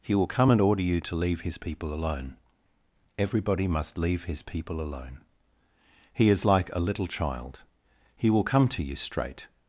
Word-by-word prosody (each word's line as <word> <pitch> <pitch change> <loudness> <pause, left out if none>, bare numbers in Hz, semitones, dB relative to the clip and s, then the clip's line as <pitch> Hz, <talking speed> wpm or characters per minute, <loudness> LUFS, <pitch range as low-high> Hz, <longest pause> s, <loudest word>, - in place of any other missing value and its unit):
He 105 - -1
will 95 -3 +3
come 130 +4 +5
and 115 -3 +7
order 100 -1 +4
you 90 -1 +1
to 85 - -5
leave 85 0 -1
his 85 -1 -5
people 80 -2 -7
alone. 75 -4 -5 0.8
Everybody 100 -2 0
must 80 0 -2
leave 85 +1 -1
his 85 -3 -7
people 80 -1 -7
alone. 65 -4 -9 0.9
He 110 -2 +5
is 100 +1 +3
like 95 -2 +4
a 90 - -2
little 95 +2 -1
child. 65 -7 -6 0.5
He 110 - +2
will 110 -2 +4
come 135 -1 +4
to 130 - -3
you 70 -1 -7
straight." - - -5
85 Hz, 180 wpm, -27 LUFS, 80-100 Hz, 0.9 s, and